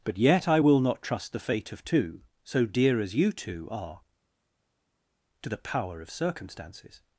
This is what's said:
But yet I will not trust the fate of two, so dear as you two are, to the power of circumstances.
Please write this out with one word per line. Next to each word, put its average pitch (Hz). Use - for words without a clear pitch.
But 95
yet 143
I 160
will 147
not 127
trust -
the -
fate 110
of -
two, 101
so 123
dear 123
as 98
you 185
two 82
are, 92
to -
the 110
power 90
of 80
circumstances. -